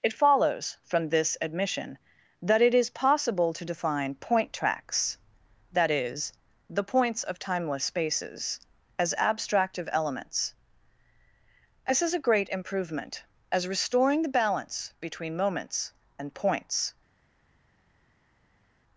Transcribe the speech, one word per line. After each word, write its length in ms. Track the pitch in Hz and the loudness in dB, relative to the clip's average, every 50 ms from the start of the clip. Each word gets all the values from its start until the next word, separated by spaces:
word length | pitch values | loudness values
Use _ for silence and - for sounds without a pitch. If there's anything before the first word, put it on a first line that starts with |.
| - | -2
It 100 | 226 - | -4 0
follows 640 | - 294 285 285 254 180 151 107 - 156 - - _ _ | 4 4 6 6 6 4 2 2 -2 -6 -10 -10 _ _
from 260 | - - 170 165 151 | 0 0 0 2 4
this 280 | 165 160 160 - - - | 2 2 2 2 -2 -2
admission 580 | - 160 156 175 196 185 - - 127 123 135 - _ _ _ _ _ _ _ _ | -4 -4 -2 -2 -2 -2 -2 -6 -6 -8 -12 -16 _ _ _ _ _ _ _ _
that 220 | - 175 214 220 233 | 2 4 6 6 6
it 100 | 240 226 | 6 6
is 160 | 247 233 - | 4 2 2
possible 640 | _ - 262 262 294 294 - - 202 175 175 165 165 | _ 2 4 4 4 4 2 -2 0 2 0 0 0
to 120 | - 175 | -4 -6
define 500 | 160 170 - - 160 147 143 139 135 139 | -6 -6 -2 -2 0 0 0 -2 -2 -4
point 360 | - - - 233 226 - - | -8 -2 2 2 2 2 0
tracks 680 | - - 160 120 - - _ - - - - - - _ _ _ _ _ _ _ _ _ _ _ - | -4 0 0 0 0 0 _ -6 -4 -4 -2 -4 -6 _ _ _ _ _ _ _ _ _ _ _ 0
that 180 | 180 170 156 | 2 2 2
is, 420 | 151 143 123 120 127 147 - - _ _ _ _ _ _ _ | 2 0 0 -4 -6 -8 -10 -10 _ _ _ _ _ _ _
the 160 | _ 165 196 196 | _ -4 -4 -2
points 380 | - - 262 247 240 220 - | 2 2 2 2 2 0 -4
of 160 | - - 185 | -6 -6 -6
timeless 480 | - - - 180 180 170 151 139 135 - | -6 -4 -4 -2 -2 0 -2 -2 -2 -4
spaces 760 | - _ 180 165 156 156 - - - - - - - - - - _ _ _ _ _ _ | -4 _ -2 -2 0 -2 -4 -6 -8 -10 -8 -6 -8 -8 -8 -12 _ _ _ _ _ _
as 160 | - 180 170 - | -4 -2 -2 0
abstractive 720 | - 196 208 220 214 - - 208 196 185 185 - - 165 - | 0 0 0 0 -2 -4 0 2 2 2 0 -4 -8 -6 -2
elements. 640 | - 160 156 147 131 117 - - - - - - - _ _ _ _ _ _ _ _ _ _ _ _ _ _ _ _ _ _ _ _ _ _ _ _ _ _ | -2 0 0 0 -4 -4 -8 -6 -6 -4 -4 -4 -8 _ _ _ _ _ _ _ _ _ _ _ _ _ _ _ _ _ _ _ _ _ _ _ _ _ _
This 140 | 240 262 - | -2 0 2
is 140 | 349 330 339 | 2 0 -2
a 100 | 339 - | 0 2
great 240 | 247 220 208 196 - | 2 2 2 2 -2
improvement 760 | - 190 180 - 196 196 185 160 160 139 - - - - - _ _ _ _ _ | -4 -6 -6 -4 -4 -4 -4 -2 -4 -6 -6 -6 -12 -14 -14 _ _ _ _ _
as 160 | - 185 180 | -2 -2 0
restoring 560 | 185 196 190 - - 247 247 254 269 285 311 320 | -2 -2 -2 -2 2 4 4 4 4 4 2 0
the 120 | 285 262 | 0 2
balance 560 | 247 226 214 190 151 117 - - - - - _ _ | 2 2 2 0 -2 -4 -6 -8 -10 -10 -12 _ _
between 360 | - 160 - - 165 160 160 | -10 -10 -8 -6 -6 -4 -2
moments 560 | 170 196 202 180 139 82 - - - - - _ _ _ _ _ | 0 0 0 0 -2 -6 -4 -6 -6 -6 -6 _ _ _ _ _
and 160 | - 143 143 _ | -10 -10 -10 _
points. 640 | - - 196 165 - - - - - - - - _ _ _ _ _ _ _ _ _ _ _ _ _ _ _ _ _ _ _ _ _ _ _ _ _ _ _ _ _ _ _ _ _ _ _ _ _ _ _ _ | 0 2 2 2 2 -2 -6 -4 -4 -4 -6 -8 _ _ _ _ _ _ _ _ _ _ _ _ _ _ _ _ _ _ _ _ _ _ _ _ _ _ _ _ _ _ _ _ _ _ _ _ _ _ _ _